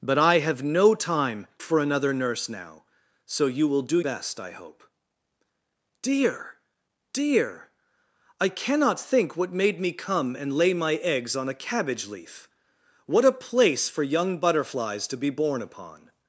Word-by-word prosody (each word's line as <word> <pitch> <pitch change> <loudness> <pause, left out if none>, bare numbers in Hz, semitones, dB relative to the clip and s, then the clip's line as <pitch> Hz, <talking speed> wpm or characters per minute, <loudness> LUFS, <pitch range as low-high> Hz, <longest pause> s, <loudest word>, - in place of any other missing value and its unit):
But 135 +1 0
I 170 +3 +7
have 150 -4 -2
no 185 +9 +5
time 140 - -2
for 160 -1 +1
another 145 -1 +1
nurse 125 -4 -2
now, 90 -8 -13 0.4
so 145 - 0
you 145 +4 +1
will 140 -1 0
do 165 +7 +1
best, - - -4
I - - -12
hope. - - -19 1.2
Dear! 270 -1 -1 0.6
dear! 295 - 0 0.7
I 190 - +3
cannot 275 +9 +1
think 250 -9 0
what 180 0 -2
made 195 0 +1
me 180 -2 -2
come 170 -12 -3
and 140 0 -6
lay 170 +5 +4
my 160 -3 0
eggs 130 -7 -2
on 130 0 -4
a 135 - -4
cabbage 230 - -4
leaf! - - -15 0.6
What 250 - +3
a 265 - +9
place 255 -1 +2
for 155 - -3
young 170 +5 -1
Butterflies 130 - -1
to 135 - -7
be 140 +3 -2
born 145 -2 -2
upon! - - -18
155 Hz, 160 wpm, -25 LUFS, 135-190 Hz, 1.2 s, a